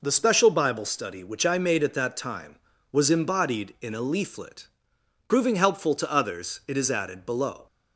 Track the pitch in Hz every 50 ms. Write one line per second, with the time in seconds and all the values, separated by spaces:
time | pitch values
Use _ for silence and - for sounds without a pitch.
0 | 143 143 135 - - 226 208 - 240 220 160 156 147 131 117 110 104 - - -
1 | 117 98 92 92 90 95 110 107 - 170 175 185 180 180 165 160 147 135 - 143
2 | 127 120 - - - 127 110 90 - - - _ _ _ _ _ _ _ - 143
3 | 147 139 165 165 160 143 185 190 180 139 120 107 101 95 - _ - 113 107 113
4 | 123 135 160 202 190 - - - 90 - - - - _ _ _ _ _ _ _
5 | _ _ _ _ _ _ 226 262 233 254 220 175 185 196 185 - - 160 143 -
6 | 170 139 147 143 127 104 87 87 - - - - _ - 139 135 131 131 123 104
7 | 98 90 92 92 92 - 120 120 139 120 - - - _ _ _ _ _ _